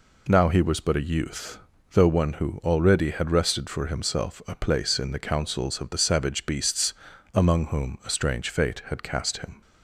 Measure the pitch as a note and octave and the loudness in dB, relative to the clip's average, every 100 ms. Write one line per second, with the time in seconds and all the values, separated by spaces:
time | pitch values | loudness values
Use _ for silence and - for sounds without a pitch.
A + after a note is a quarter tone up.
0 | _ _ - F#2+ E2+ F2+ D#2+ D#2 - D2 | _ _ 2 4 6 4 2 0 0 -2
1 | D#2 E2 - - - - - _ _ - | 0 -2 -2 -8 -14 -16 -20 _ _ 4
2 | F2 E2 D2+ - D2+ F#2 E2+ E2 F2+ F#2 | 6 4 0 -2 -6 -4 0 4 4 4
3 | D#2 - D#2+ E2+ - - C#2 - C#2+ D#2 | 2 -2 2 2 2 -4 -6 -6 -4 -4
4 | - D2+ A1 - - - - C#2+ - - | -2 -2 -4 -8 -12 -4 0 0 0 -4
5 | C2+ C#2 - D2+ D2+ - C2 - C2 - | -4 -6 -2 -2 -2 -4 -4 -4 -6 -2
6 | - D#2+ C#2 C2+ - C#2+ - - - - | 2 2 0 -4 -4 -4 -4 -2 -4 -6
7 | - - _ G2+ F2+ E2+ D#2 D2+ C2 - | -20 -20 _ 2 4 4 0 -4 -4 -8
8 | - - D2+ B1 - - C#2 - - C#2 | -8 -2 -2 -2 -4 -2 -2 -4 -10 -10
9 | - B1+ - - - - _ _ | -6 -4 -4 -8 -14 -16 _ _